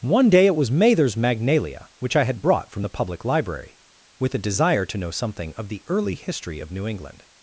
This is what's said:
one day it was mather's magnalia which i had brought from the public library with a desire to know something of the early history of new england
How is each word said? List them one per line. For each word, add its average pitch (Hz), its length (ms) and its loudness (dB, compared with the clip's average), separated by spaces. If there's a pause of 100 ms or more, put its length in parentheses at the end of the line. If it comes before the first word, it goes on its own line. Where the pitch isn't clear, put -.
one 208 300 4
day 185 160 8
it 185 80 2
was 135 160 2
mather's 165 440 4
magnalia 113 840 0
which 123 160 -6
i 147 80 4
had 117 180 -2
brought 147 320 0
from 101 140 -6
the 104 60 -4
public 90 360 -6
library 104 540 -4 (400)
with 131 160 -2
a 127 60 -2
desire 107 460 0
to - 120 -8
know 87 140 -4
something 95 420 -6
of 107 140 -10
the 101 180 -10
early 196 300 -2
history 87 420 -8
of 78 140 -10
new 98 160 -6
england 90 360 -10 (200)